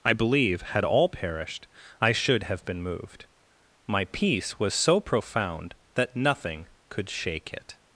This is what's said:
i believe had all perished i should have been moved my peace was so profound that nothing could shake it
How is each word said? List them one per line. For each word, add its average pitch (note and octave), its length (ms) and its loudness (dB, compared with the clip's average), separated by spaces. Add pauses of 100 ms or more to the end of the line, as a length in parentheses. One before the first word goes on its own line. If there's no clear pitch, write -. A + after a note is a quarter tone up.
i A#2 100 4
believe A2+ 480 2
had - 220 0
all C3 260 4
perished - 580 -6 (320)
i A2+ 120 4
should A#2 320 2
have - 220 -6
been F2 160 -4
moved - 440 -8 (640)
my G2 180 2
peace - 540 -2
was G2+ 140 2
so F3 260 4
profound F2+ 760 -2 (200)
that B2 200 -2
nothing A#2+ 520 -2 (220)
could G2 200 -6
shake - 440 -6
it - 240 -14 (180)